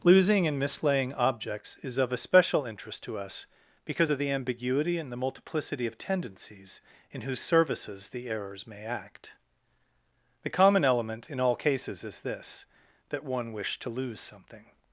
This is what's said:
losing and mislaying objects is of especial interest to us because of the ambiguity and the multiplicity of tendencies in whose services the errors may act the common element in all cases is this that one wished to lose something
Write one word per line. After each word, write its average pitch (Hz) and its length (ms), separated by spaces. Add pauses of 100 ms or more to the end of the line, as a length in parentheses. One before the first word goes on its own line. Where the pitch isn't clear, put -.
losing 190 440
and 147 100
mislaying 135 560
objects 117 720
is 127 160
of 123 120
especial 156 540
interest 110 380
to 110 160
us 98 260 (400)
because 156 260
of 139 100
the 139 120
ambiguity 131 680
and 147 140
the 120 60
multiplicity 131 720
of 110 120
tendencies - 840 (300)
in 127 120
whose 127 180
services 123 680
the 123 180
errors 101 360
may 107 200
act 107 480 (1120)
the 139 60
common 190 340
element 117 440
in 131 120
all 123 160
cases 127 480
is 104 160
this - 440 (440)
that 147 160
one 123 260
wished 107 320
to 127 60
lose 120 320
something 104 460 (260)